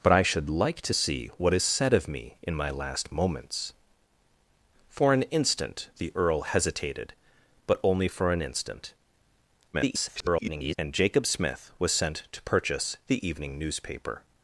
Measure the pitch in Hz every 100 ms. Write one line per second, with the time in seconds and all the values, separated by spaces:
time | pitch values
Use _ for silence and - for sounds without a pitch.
0 | - 90 92 - 73 78 127 - - -
1 | - 67 58 - 87 92 - - 135 110
2 | - 69 58 - - 78 71 69 69 67
3 | - 76 92 67 - - - _ _ _
4 | _ _ _ _ _ _ _ _ _ -
5 | 139 135 - 160 135 - 62 - - -
6 | 85 - 87 78 - 95 82 - 73 67
7 | - - _ _ _ _ - - 98 92
8 | 92 - 90 85 71 - - 52 - _
9 | _ _ _ _ _ _ _ 78 135 -
10 | - - - 85 - 76 69 85 76 69
11 | 95 143 123 - 78 - - - 87 -
12 | 80 76 - - - 95 - 69 - -
13 | _ 131 90 76 71 69 78 - - -
14 | - - _ _